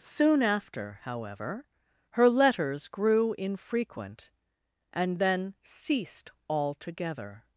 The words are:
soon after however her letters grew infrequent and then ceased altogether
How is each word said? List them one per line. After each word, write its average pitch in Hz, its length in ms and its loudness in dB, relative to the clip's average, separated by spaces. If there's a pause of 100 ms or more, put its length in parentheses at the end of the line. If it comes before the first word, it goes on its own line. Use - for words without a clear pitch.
soon 302 380 4
after 165 600 -2
however 120 640 -8 (420)
her 247 200 6
letters 233 560 2
grew 220 500 2
infrequent 190 960 -6 (640)
and 180 240 -2
then 190 460 -2
ceased - 680 -6 (180)
altogether 143 1000 -6 (100)